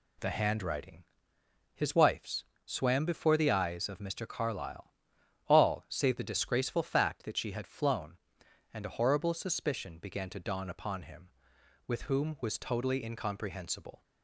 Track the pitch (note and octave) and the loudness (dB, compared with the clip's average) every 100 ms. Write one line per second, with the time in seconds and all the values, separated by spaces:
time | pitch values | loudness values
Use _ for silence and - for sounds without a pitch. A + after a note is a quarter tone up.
0 | _ _ F#2+ - G#2 G#2+ F#2 D2+ F#2 F2 | _ _ -4 0 0 0 -2 -4 -6 -18
1 | - _ _ _ _ _ _ _ D3+ E3+ | -20 _ _ _ _ _ _ _ 0 6
2 | D3 D2+ - - - _ - - B2+ C3 | 6 4 -8 -10 -10 _ -10 0 2 2
3 | D#3 E3 D#3 D#3 D3+ G2 F2+ F2 - G2 | 0 2 4 4 4 4 2 -2 -6 -6
4 | G2 - A#2 - A#2 G2+ C#2 C#2 - _ | -6 -6 -6 -2 -2 -2 -6 -10 -16 _
5 | _ _ _ _ - D3+ G2+ D#2 - - | _ _ _ _ 6 8 8 2 -6 0
6 | C3+ B2 G#2+ G2+ - B2 C3 E3+ - D3 | 0 2 -2 -4 0 0 2 -2 0 0
7 | F#2 - - - G#2+ F#2+ A2 - C#3+ A2+ | 0 -2 -6 -4 -4 -6 -8 0 0 0
8 | D#2 F2+ _ _ - _ _ A2+ G2 - | -4 -18 _ _ -20 _ _ -8 -6 0
9 | A#2+ D3 E3+ E3 - - - C3 F#2+ E2 | 2 4 0 -2 -4 -2 -2 -4 -8 -10
10 | G2 G2 F#2+ G2+ G#2+ F#2+ F#2+ - G#2+ F#2+ | -8 -6 -6 -4 -4 -2 -4 -6 -4 -6
11 | D#2 D#2 F2+ _ _ _ _ _ - A#2+ | -8 -14 -18 _ _ _ _ _ -6 -4
12 | - C3+ D#3 D3+ A2+ - - A#2+ B2+ C3 | 0 0 0 -2 -4 -4 -2 0 0 -2
13 | A2 A#2 G#2+ G2+ G#2 F2 E2+ - - - | -4 -4 -4 -4 -6 -6 -6 -8 -8 -16
14 | _ _ | _ _